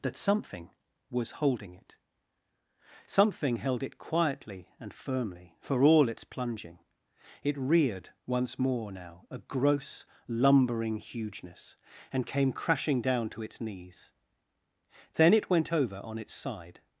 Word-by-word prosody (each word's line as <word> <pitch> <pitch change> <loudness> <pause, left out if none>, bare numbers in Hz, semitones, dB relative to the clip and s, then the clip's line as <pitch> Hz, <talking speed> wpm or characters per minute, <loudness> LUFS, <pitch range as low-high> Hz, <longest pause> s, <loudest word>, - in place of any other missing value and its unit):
That - - -4
something 200 - 0 0.4
was 120 -2 -2
holding 120 -11 -1
it. 90 - -24 1.1
Something 190 - +2
held 130 +1 -2
it 135 - -7
quietly 140 - -2
and - - -11
firmly, 90 -10 -6
for 135 -2 0
all 150 -3 +8
its 115 - -8
plunging. 110 -9 -7 0.6
It 145 0 0
reared 135 - +2 0.2
once 125 0 -2
more 125 -5 -1
now, 90 -2 -14
a - - -9
gross, 140 +1 -1 0.2
lumbering 120 -3 +4
hugeness, 105 -6 -10 0.3
and 130 -2 -1
came 135 -1 +1
crashing 145 -2 0
down 120 -3 0
to 110 - -10
its 110 - -9
knees. 90 -5 -10 1.0
Then 160 +4 +7
it 220 - +4
went 170 -3 +2
over 125 -12 0
on 110 0 -8
its 110 - -8
side. 95 -10 -7
125 Hz, 135 wpm, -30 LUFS, 105-140 Hz, 1.1 s, all